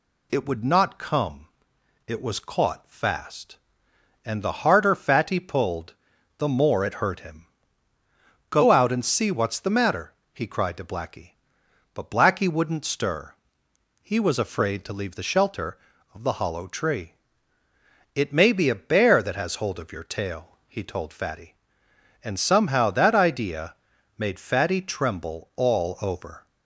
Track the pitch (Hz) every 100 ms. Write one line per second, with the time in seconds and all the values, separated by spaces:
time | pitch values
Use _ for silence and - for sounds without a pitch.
0 | _ _ _ 143 139 120 123 175 196 -
1 | - 147 92 71 73 _ _ _ _ _
2 | - 113 127 - - - 120 - _ -
3 | 110 82 - - - - _ _ _ _
4 | _ _ 120 107 95 - 147 196 202 180
5 | - 139 156 185 180 139 104 82 80 _
6 | _ _ _ _ 147 127 151 104 101 -
7 | 104 90 - 76 _ _ _ _ _ _
8 | _ _ _ _ _ 151 156 156 123 123
9 | - - 214 135 113 - 190 226 233 90
10 | 76 _ _ - 117 - 92 85 90 90
11 | 85 - 80 _ _ _ _ _ _ -
12 | - 107 160 185 190 156 160 160 - -
13 | 104 80 71 _ _ _ _ _ _ _
14 | _ 220 196 127 110 - 104 98 - 101
15 | 101 92 95 190 196 - 82 - _ _
16 | _ 107 127 110 92 82 95 - 160 120
17 | 82 _ _ _ _ _ _ _ _ _
18 | _ 139 143 190 214 190 143 107 _ 170
19 | 240 147 101 92 90 - 104 87 80 82
20 | - - 98 80 - _ _ - 98 95
21 | 78 - 90 78 87 _ _ _ _ _
22 | _ _ 120 95 - 196 190 131 110 98
23 | 180 226 175 127 101 78 82 _ _ _
24 | _ - 104 92 - 127 160 190 185 -
25 | 131 92 82 82 - - 127 107 87 92
26 | 101 87 82 85 _ _